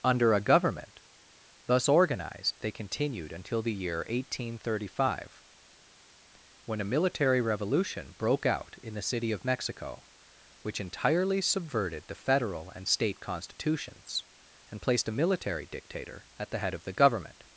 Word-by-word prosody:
Under 120 -3 +5
a 100 - +4
Government - - +3 0.7
thus 125 0 +4
organized 170 +6 +3
they 110 - -3
continued 110 - -4
until 95 +7 -3
the 115 0 -1
year 90 -4 -3
eighteen 120 -1 -3
thirty 105 -3 -1
five, - - -3 1.2
when 110 -1 -4
a 100 +1 -3
military 145 -5 +3
revolution 105 -3 -1
broke - - +2
out - - 0
in 110 - -10
the 105 -2 -5
City 115 -2 0
of 105 - -4
Mexico 130 -1 -3 0.6
which 105 - -4
entirely 180 - +1
subverted 115 - 0
the - - -7
federal 110 -11 0
and 95 +1 -10
State 105 -4 +3
constitutions 155 0 -4 0.5
and 105 - -10
placed 120 -3 +2
a 110 - -3
military 180 +2 0
dictator - - -10
at - - -7
the - - -2
head - - -2
of - - -13
the 95 - -7
Government. 115 - +4
115 Hz, 145 wpm, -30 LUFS, 105-135 Hz, 1.2 s, Under